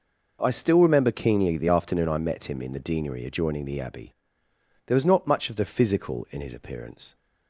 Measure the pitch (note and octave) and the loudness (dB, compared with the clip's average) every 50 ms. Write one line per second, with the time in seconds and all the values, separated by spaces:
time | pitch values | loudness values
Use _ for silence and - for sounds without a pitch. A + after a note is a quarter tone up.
0 | _ _ _ _ _ _ _ _ - B2+ B2 - - - E3 F3 F3 E3 D#3 C#3+ | _ _ _ _ _ _ _ _ 0 0 0 0 2 4 6 6 6 6 6 4
1 | C3 A#2+ - - - A#2+ G#2+ G2+ G2 F2+ E2 D2 C#2+ F2 F2 E2+ - - F2+ F2 | 4 2 0 2 2 2 4 4 2 2 0 0 2 2 2 2 2 0 -2 0
2 | E2 E2 D#2 D#2 D#2+ E2 - - - - C#2+ B1+ B1+ B1+ C2+ C#2 C2+ - E2 D#2+ | 0 0 0 -2 -2 -4 -4 -4 -6 -8 -6 -6 -6 -8 -8 -8 -4 -4 -4 -2
3 | D2+ C#2+ B1+ B1 B1 B1+ - - E2 D#2+ D2+ D2 C#2+ C#2 C#2+ C#2 C2 B1 - B1+ | -2 -4 -6 -8 -10 -8 -4 -2 -2 0 -2 -4 -6 -6 -6 -6 -6 -8 -12 -14
4 | A1 - _ _ _ _ _ _ _ _ _ _ _ _ _ _ _ - B2 C3+ | -18 -18 _ _ _ _ _ _ _ _ _ _ _ _ _ _ _ 0 0 2
5 | C3 F3 F#3+ F3+ - D3 C#3+ - - - A2 G#2+ G2+ - - - B2 G#2 G2 G2 | 4 4 2 2 2 0 -2 -2 -2 -6 -4 -4 -4 -2 2 2 2 2 2 -2
6 | - - C2+ A#1 G1+ _ - C#2+ C#2+ C2+ A#1 A#1 - - B1+ A#1+ A1+ A1+ - - | -2 -6 -8 -8 -8 _ -10 -10 -10 -10 -12 -14 -12 -12 -12 -10 -12 -14 -16 -18
7 | - - _ _ _ _ _ _ _ | -20 -20 _ _ _ _ _ _ _